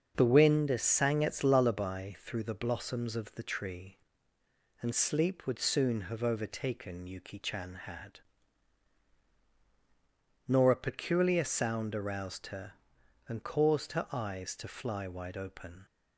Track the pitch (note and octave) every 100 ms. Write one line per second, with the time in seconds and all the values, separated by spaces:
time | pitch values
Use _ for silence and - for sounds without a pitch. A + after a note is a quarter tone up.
0 | _ - A#2+ C3+ D3+ D3+ D3 A#2+ - -
1 | C#3+ D3+ D3+ - C#3 C3+ B2 G#2+ G2 F#2+
2 | G2 G2 - A2+ A2 G#2 A#2+ A#2 - A#2+
3 | A#2+ A2+ G#2+ - - - G2 F2+ F#2+ _
4 | _ _ _ _ _ _ _ _ A#2+ -
5 | - D3+ F3 F#3 - A#2+ - D3 C3 A2+
6 | F2+ A2 A#2 A2 G#2+ - C3+ A#2+ - F2
7 | F2+ F#2 - G2+ - G#2 F2+ F2+ - E2+
8 | G2 - _ _ _ _ _ _ _ _
9 | _ _ _ _ _ _ _ _ _ _
10 | _ _ _ _ - C3 B2+ B2 - -
11 | - F3 F3+ F3 C#3 - A#2 A2+ A2 G#2+
12 | G2+ G2 F#2+ - - G2 G2+ - _ _
13 | _ _ - A2+ - D3 D3+ D3 - D#3
14 | - C3 G#2 F#2+ F#2 - - - A#2+ G2+
15 | F#2+ F2+ F2+ F#2 F#2+ - E2+ F2+ F#2+ _
16 | _